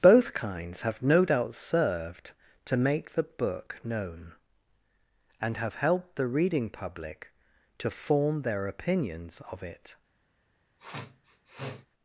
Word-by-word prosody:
Both 235 Hz, +7 st, +10 dB
kinds 90 Hz, -3 st, -5 dB
have 110 Hz, +1 st, -3 dB
no 165 Hz, +7 st, +7 dB
doubt 120 Hz, -9 st, +1 dB
served 90 Hz, -, -1 dB, 0.3 s
to 130 Hz, -, +1 dB
make 140 Hz, +5 st, +1 dB
the 160 Hz, -, +2 dB
book 160 Hz, +1 st, -5 dB
known, 90 Hz, -8 st, -6 dB, 1.1 s
and 110 Hz, 0 st, -2 dB
have 110 Hz, -2 st, -4 dB
helped 180 Hz, +4 st, +1 dB
the 135 Hz, -2 st, 0 dB
reading 145 Hz, -, +1 dB
Public 85 Hz, -6 st, -11 dB, 0.5 s
to -, -, -2 dB
form 150 Hz, 0 st, +1 dB
their 100 Hz, -5 st, -1 dB
opinions 100 Hz, -, -3 dB
of -, -, -11 dB
it. -, -, -13 dB
120 Hz, 115 wpm, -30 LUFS, 95-155 Hz, 1.1 s, Both